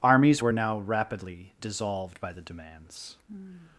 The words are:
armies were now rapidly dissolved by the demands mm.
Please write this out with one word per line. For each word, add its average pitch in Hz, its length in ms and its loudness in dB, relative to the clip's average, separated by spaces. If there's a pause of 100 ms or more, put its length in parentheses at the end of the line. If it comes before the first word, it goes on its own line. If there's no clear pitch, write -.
armies 135 380 6
were 117 140 2
now 110 280 -2
rapidly 95 800 -6
dissolved 98 600 -8
by 90 120 -10
the 87 120 -16
demands 80 760 -18 (160)
mm. 185 360 -20 (100)